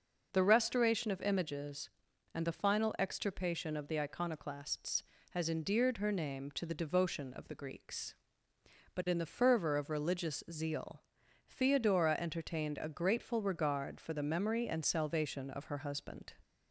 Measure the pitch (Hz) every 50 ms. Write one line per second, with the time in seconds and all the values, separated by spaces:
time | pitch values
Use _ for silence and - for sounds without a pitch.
0 | _ _ _ _ _ _ - 190 185 190 214 240 226 - - 247 240 226 226 -
1 | - 214 190 180 - 202 196 190 170 151 147 143 143 147 143 - - - _ _
2 | _ _ _ _ _ _ _ 165 165 165 160 - - 202 208 214 220 220 - -
3 | 190 185 - - - 202 - - 185 180 170 - - 160 156 151 143 143 160 151
4 | 147 143 - - 175 170 160 - - 151 143 143 143 - - - - - - -
5 | - _ - _ _ _ - 180 165 160 165 165 151 170 208 226 247 254 240 202
6 | 202 208 208 185 156 143 139 135 135 143 - - - 156 165 147 170 147 165 180
7 | 185 180 - - 139 131 - - - - 147 - 139 135 - - _ - - -
8 | - - - _ _ _ _ _ _ _ _ _ _ - - - - - _ 190
9 | 175 180 175 170 - - - - 247 262 254 214 170 156 147 143 143 - 156 151
10 | 147 165 185 175 175 160 147 - - - 170 151 160 160 156 135 - - - -
11 | _ _ _ _ _ _ _ _ _ _ - - 262 262 277 269 220 214 196 180
12 | 165 156 156 - 170 165 - 165 156 - 170 160 151 151 151 - - 160 143 -
13 | 170 185 220 240 - - 240 226 202 196 180 - 165 147 143 139 139 151 151 147
14 | - - 156 151 143 147 156 175 202 214 220 233 240 - - 160 147 - - 165
15 | 156 147 165 160 156 143 - 139 131 139 131 151 143 - 151 139 139 147 143 -
16 | - - - - - - - - - _ _ _ _ _